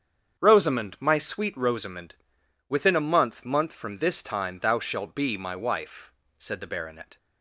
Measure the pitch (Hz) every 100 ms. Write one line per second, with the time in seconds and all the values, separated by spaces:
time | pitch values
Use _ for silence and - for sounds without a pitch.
0 | _ _ _ _ 196 214 160 123 104 -
1 | 139 156 - - 208 135 123 117 101 90
2 | 87 - _ _ _ _ _ 139 190 170
3 | 147 170 123 - 123 143 160 - 107 98
4 | 170 - - 104 92 90 110 113 - 110
5 | 101 - 139 101 95 92 117 90 80 -
6 | - _ _ _ - 104 92 90 80 78
7 | - - _ _